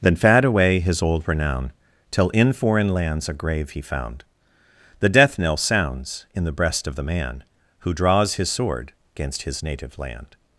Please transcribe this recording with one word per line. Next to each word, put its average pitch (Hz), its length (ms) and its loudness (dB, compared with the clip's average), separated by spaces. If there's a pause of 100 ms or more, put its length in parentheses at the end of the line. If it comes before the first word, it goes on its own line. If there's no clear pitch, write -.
Then 92 140 4
fad 113 280 6
away 95 360 4
his 87 220 0
old 82 260 0
renown, 71 440 -2 (380)
Till 92 220 2
in 117 220 4
foreign 107 400 0
lands 80 360 -2
a 80 40 -6
grave 76 380 -4
he 73 100 -8
found. 62 420 -8 (760)
The 104 100 2
death 131 300 4
knell 80 180 2
sounds 71 760 -4
in 95 100 -2
the 82 80 0
breast 80 360 -2
of 69 80 -8
the 69 80 -6
man 69 400 -4 (360)
Who 90 140 -4
draws 92 420 2
his 92 140 -4
sword 67 460 -6 (200)
'gainst 69 300 -6
his 69 180 -6
native 73 360 -8
land." 64 380 -12 (220)